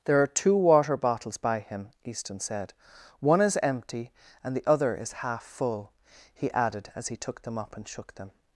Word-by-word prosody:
"There 140 -1 +6
are 140 - +5
two 195 +8 +4
water 155 -7 +6
bottles 120 -4 -2
by 115 -1 -1
him," 100 -1 -11
Easton 110 -4 -8
said; 100 -1 -6 0.5
"one 155 +5 +6
is 205 -1 +4
empty 125 -2 -3 0.3
and 130 0 -5
the 130 - -3
other 150 -1 +4
is 115 - -8
half 120 -2 -6
full," 110 -6 -5 0.4
he - - -4
added 110 -5 -1
as - - -5
he - - -9
took - - -9
them 115 -1 -7
up 110 - -8
and 105 -1 -14
shook - - -13
them. 95 0 -14
120 Hz, 195 wpm, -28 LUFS, 105-140 Hz, 0.5 s, There